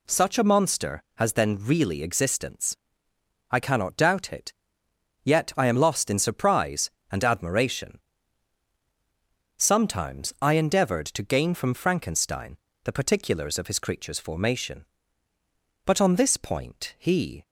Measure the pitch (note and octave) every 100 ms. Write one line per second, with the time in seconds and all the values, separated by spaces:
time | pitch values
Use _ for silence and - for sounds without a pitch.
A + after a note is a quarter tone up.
0 | - - F#3+ - G3+ G3+ F#3+ - D2 D2
1 | _ - A2+ - G#2+ G2+ G#2+ E3 A2+ D2
2 | E2 - C3+ - C#2 - - - _ _
3 | _ _ _ _ _ B2+ - C3 F#2 -
4 | D#3+ F#3+ - D2 - _ _ _ _ _
5 | _ _ B2+ D#3 - - B2+ A#2+ D#3+ C#3
6 | - G2+ - - G3+ F3 D2+ C#2+ - _
7 | _ G2 A#2+ A#2 E2+ G2 C3 - - -
8 | _ _ _ _ _ _ _ _ _ _
9 | _ _ _ _ _ - - G#3 G#3+ -
10 | C#2+ C2+ - - C#3+ D#3 D#3 F#3+ E3+ E2+
11 | D2+ - G2+ C3+ E3 F3 B2+ B2+ F#3 F3+
12 | - D#2+ - C2+ A2 E2+ _ _ - B2
13 | C3+ G3+ - F2+ D2 - F2 G2+ - F2+
14 | - D2+ - D#2+ A2 B2 - C#2+ - _
15 | _ _ _ _ _ _ _ _ - F#3+
16 | G3 F3+ C4+ - - D#2 A#1+ - - _
17 | - F3+ D#2+ D2+ _